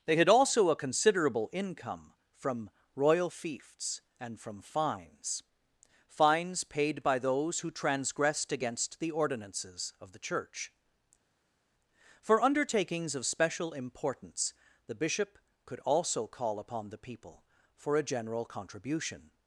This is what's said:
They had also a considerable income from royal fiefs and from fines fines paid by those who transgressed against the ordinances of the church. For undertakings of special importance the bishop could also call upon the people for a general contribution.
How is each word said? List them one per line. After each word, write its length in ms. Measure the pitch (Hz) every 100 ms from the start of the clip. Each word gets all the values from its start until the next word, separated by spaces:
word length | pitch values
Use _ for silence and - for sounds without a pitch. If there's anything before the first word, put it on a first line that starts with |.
They 100 | -
had 140 | 160 165
also 400 | 233 269 240 180
a 60 |
considerable 720 | 147 135 - 214 190 147 113 107
income 600 | 180 196 170 113 90 78 _ _
from 400 | _ 143 120 104 _ _
royal 340 | - 143 170 175
fiefs 720 | - 175 131 - _ - - _ _
and 220 | 120 110
from 220 | - 101
fines 800 | - 151 156 101 82 73 - - _ _ _ _ _ _ _
fines 560 | - 151 160 180 185
paid 380 | - 151 147 143
by 180 | 147 131
those 400 | 131 135 160 165
who 100 | 165
transgressed 800 | - 156 139 131 - 147 151 -
against 460 | 139 120 117 - -
the 140 | 165
ordinances 800 | 156 151 123 101 - 92 90 - _
of 120 | 98
the 60 | 101
church. 560 | - 170 - - - _ _ _ _ _ _ _ _ _ _ _ _ _ - _
For 220 | - 214
undertakings 760 | 254 294 294 220 175 170 165 135
of 100 | 117
special 460 | - 160 - 165
importance 800 | 143 123 - 147 120 87 - - - _ _ -
the 80 |
bishop 440 | 110 156 - 202 _ _ _ -
could 140 | 123
also 480 | - 151 170 143 107
call 320 | - 117 104
upon 300 | 104 117 104
the 80 | 113
people 440 | - 117 92 - _ _ _
for 220 | _ 151 147
a 80 |
general 400 | 143 127 113 117
contribution. 840 | 117 113 95 104 113 160 - - 78 _